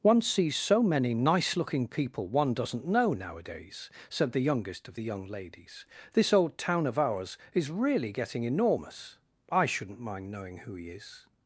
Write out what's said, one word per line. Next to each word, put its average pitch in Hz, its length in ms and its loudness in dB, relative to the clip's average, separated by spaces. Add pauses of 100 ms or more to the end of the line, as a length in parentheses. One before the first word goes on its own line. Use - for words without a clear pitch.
"One 226 200 8
sees 170 340 0
so 220 280 4
many 139 300 2
nice 156 440 2
looking 139 300 0
people 123 400 -4
one 131 260 2
doesn't 123 340 -4
know 214 260 2
nowadays," 85 760 -10 (180)
said 135 240 0
the 135 80 0
youngest 120 480 -2
of 95 100 -12
the 113 80 -8
young 101 240 -6
ladies. 92 580 -14 (280)
"This 220 200 4
old 180 240 4
town 170 300 0
of 117 120 0
ours 104 380 0 (160)
is 151 160 0
really 190 420 0
getting 117 320 -4
enormous. 143 760 -2 (340)
I 175 140 4
shouldn't 101 340 -4
mind 98 320 -8
knowing 95 280 -10
who 107 160 -12
he 85 140 -10
is." - 380 -16 (180)